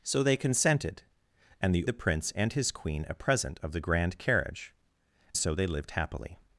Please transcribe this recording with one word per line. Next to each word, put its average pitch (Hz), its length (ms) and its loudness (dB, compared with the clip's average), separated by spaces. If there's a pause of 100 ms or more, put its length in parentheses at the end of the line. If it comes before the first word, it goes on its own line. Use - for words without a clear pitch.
So 135 200 0
they 135 140 4
consented, 139 640 0 (580)
and 92 140 4
the 87 100 2
the - 140 -2
prince 80 360 0
and 107 160 0
his 135 180 -2
queen 76 380 -4
a - 60 -6
present - 480 -2
of 80 100 -6
the 85 80 -2
grand 85 380 2
carriage, - 540 -2 (640)
so - 180 0
they 92 140 2
lived 73 240 -4
happily. - 480 -6 (200)